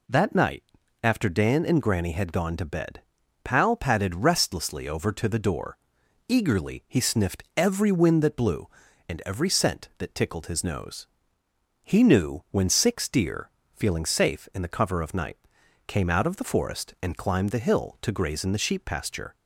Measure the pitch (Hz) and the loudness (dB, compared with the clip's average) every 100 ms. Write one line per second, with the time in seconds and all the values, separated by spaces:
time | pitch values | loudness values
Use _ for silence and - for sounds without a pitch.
0 | - 139 208 190 104 69 _ _ _ _ | 0 2 2 2 0 -2 _ _ _ _
1 | 113 107 85 82 107 143 170 165 110 90 | -2 0 0 2 4 2 2 2 2 0
2 | 85 82 90 92 82 85 80 82 - - | 0 -4 -2 -2 -2 -4 -6 -6 -8 -14
3 | _ _ _ _ - 131 202 233 135 110 | _ _ _ _ -2 2 2 0 0 2
4 | 98 85 135 170 - 87 - 76 65 78 | 0 0 0 2 -2 -4 -8 -8 -6 -4
5 | 104 - 110 110 104 73 50 - _ _ | -4 -2 -2 0 0 -2 -6 -14 _ _
6 | _ _ - 247 190 98 69 65 _ 127 | _ _ 0 0 2 0 -2 -10 _ -2
7 | - 117 95 - - - 185 190 214 180 | 0 0 0 -2 -6 0 0 2 2 4
8 | 170 165 151 - 113 73 - - _ _ | 6 6 2 0 0 0 -8 -20 _ _
9 | - 82 - 98 185 - 156 - - _ | -10 -8 -6 -4 0 2 0 -2 -14 _
10 | 90 - 110 85 - 85 90 67 50 - | -10 -4 -4 -4 -6 -4 -4 -6 -10 -16
11 | - _ _ _ _ _ _ _ - 196 | -18 _ _ _ _ _ _ _ 0 6
12 | 247 120 76 73 _ 101 92 - 240 - | 8 6 4 -8 _ 0 2 2 2 0
13 | - 131 78 50 - _ _ - 110 82 | -2 0 0 -6 -14 _ _ -2 -2 0
14 | 78 - 180 73 - 98 90 - 110 90 | -2 0 0 0 -10 -8 -8 -2 -2 -2
15 | 80 95 64 - _ _ _ _ - 104 | -4 -4 -6 -10 _ _ _ _ -4 -2
16 | 87 85 143 190 - 104 67 - - - | 2 2 0 -4 -2 -2 -2 -6 -12 -8
17 | 90 - 104 92 101 120 143 220 50 - | -6 -4 -2 0 0 -2 0 0 -2 -6
18 | - 104 80 78 95 104 - 185 - 76 | -6 -2 -2 -2 -2 -2 -2 -4 -4 -8
19 | - - - _ | -8 -10 -14 _